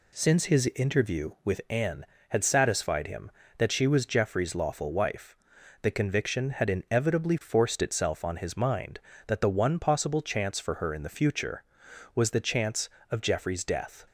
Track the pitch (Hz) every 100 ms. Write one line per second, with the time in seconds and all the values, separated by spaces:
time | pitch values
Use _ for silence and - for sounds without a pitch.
0 | _ - 160 170 - 147 123 - 135 139
1 | 104 82 76 - 101 95 - 113 104 69
2 | - _ _ 107 - 139 131 98 - 76
3 | 76 - - _ - - 113 - 135 143
4 | 123 120 110 92 85 85 76 - 76 85
5 | 101 - - _ _ - - - 107 -
6 | 101 101 - 127 131 - 104 92 - 117
7 | 156 165 170 170 - 113 117 - 87 -
8 | 87 78 85 85 85 - 127 104 - -
9 | - - - 107 107 95 120 165 - 147
10 | 151 151 - 110 98 - - 80 82 78
11 | 73 - 147 - 62 - _ _ - -
12 | - - 113 117 - 123 107 - - -
13 | _ 113 107 90 92 90 - 76 - -
14 | -